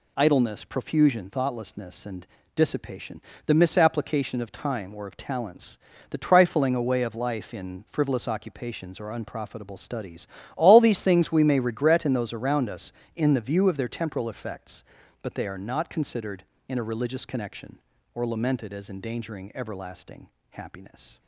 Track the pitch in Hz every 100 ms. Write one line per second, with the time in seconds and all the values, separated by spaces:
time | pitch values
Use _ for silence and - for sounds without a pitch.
0 | _ - 151 143 120 104 - 135 - 156
1 | 151 117 95 131 131 120 104 - 92 -
2 | 104 92 - _ _ - 160 127 - 95
3 | - - - - - 151 170 - 160 -
4 | - 147 135 123 113 - 147 123 95 104
5 | 101 - - 131 107 87 - - _ -
6 | _ 139 - 185 175 156 135 127 120 127
7 | 120 104 120 113 - 107 92 92 - -
8 | 135 127 - 110 - - 120 110 90 92
9 | 107 120 110 117 107 110 101 95 - 117
10 | 98 82 - - - - 165 226 226 208
11 | 196 175 165 160 151 139 123 113 151 165
12 | 151 127 117 117 131 147 123 92 - _
13 | _ - 151 135 110 170 196 143 123 -
14 | 160 139 117 - 107 87 - - _ _
15 | _ _ 123 - 104 95 104 135 170 -
16 | 147 120 107 95 _ _ - 123 110 113
17 | 120 127 - 120 104 - - - _ _
18 | _ 120 120 113 120 127 104 101 101 98
19 | 113 117 110 101 98 - 113 95 92 90
20 | - - - _ _ - 87 - 95 -
21 | - -